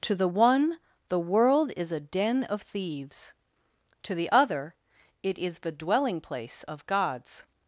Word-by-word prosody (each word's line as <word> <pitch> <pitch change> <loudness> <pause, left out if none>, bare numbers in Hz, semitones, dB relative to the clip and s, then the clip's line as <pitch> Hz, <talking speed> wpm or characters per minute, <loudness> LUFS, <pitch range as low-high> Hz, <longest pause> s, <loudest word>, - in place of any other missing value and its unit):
To 210 - 0
the 190 -1 +2
one, 260 - +4 0.3
the 180 - +1
world 240 - +4
is 175 -1 -5
a 160 - -2
den 200 - -1
of 205 -1 -5
thieves; 155 -9 -9 0.7
to 195 - -5
the 170 -1 -3
other, 170 - +4 0.5
it 190 -1 -3
is 180 -2 -5
the 165 - -5
dwelling 175 - 0
place 120 -5 -10
of 150 0 -12
gods. 195 -11 -2
185 Hz, 155 wpm, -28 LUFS, 160-225 Hz, 0.7 s, one